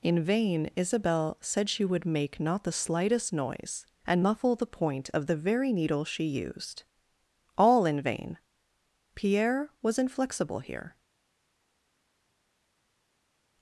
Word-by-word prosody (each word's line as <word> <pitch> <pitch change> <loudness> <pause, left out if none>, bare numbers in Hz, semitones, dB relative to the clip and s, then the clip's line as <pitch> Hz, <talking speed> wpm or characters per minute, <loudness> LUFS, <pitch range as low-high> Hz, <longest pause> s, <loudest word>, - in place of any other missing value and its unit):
In 170 -1 +2
vain 190 -4 +1
Isabel 175 -5 0
said 205 0 0
she 205 0 +1
would 180 -3 -1
make 145 -4 -2
not 170 +6 -1
the 175 - -2
slightest 205 +9 +1
noise, 145 -7 -5 0.2
and 175 +2 +4
muffle 220 +5 +3
the 240 +1 -3
point 140 - -3
of 155 -2 -1
the 170 - +1
very 230 - +1
needle 155 -5 0
she 160 - -4
used. 145 -4 -6 0.7
All 225 +1 +8
in 150 -3 +1
vain. 140 - -4 0.8
Pierre 230 +8 +1
was 225 0 0
inflexible 260 0 -1
here. - - -11
180 Hz, 125 wpm, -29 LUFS, 160-225 Hz, 0.8 s, All